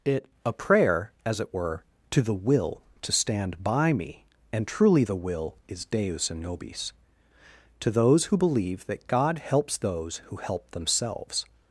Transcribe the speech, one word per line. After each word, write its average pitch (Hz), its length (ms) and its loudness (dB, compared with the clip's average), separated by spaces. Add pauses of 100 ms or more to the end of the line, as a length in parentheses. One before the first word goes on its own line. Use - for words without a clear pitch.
It 135 200 0 (200)
a 117 80 0
prayer, 107 580 4 (140)
as 110 140 0
it - 140 -6
were, 85 300 -4 (260)
to - 120 4
the 110 120 0
Will 98 480 0 (200)
to - 100 -6
stand 95 520 -2
by 143 300 2
me, - 320 -6 (260)
and 110 160 -2
truly 185 360 6
the 101 140 2
will 85 420 -4 (100)
is 90 180 -12
Deus 95 460 -4
in 82 100 -6
nobis - 520 -10 (880)
to 120 120 0
those 120 340 4
who 208 120 0
believe 123 520 0
that - 200 -8
God 147 320 0
helps 147 380 0
those 85 400 -4 (100)
who 101 100 -10
help - 340 -8
themselves. - 760 -4 (260)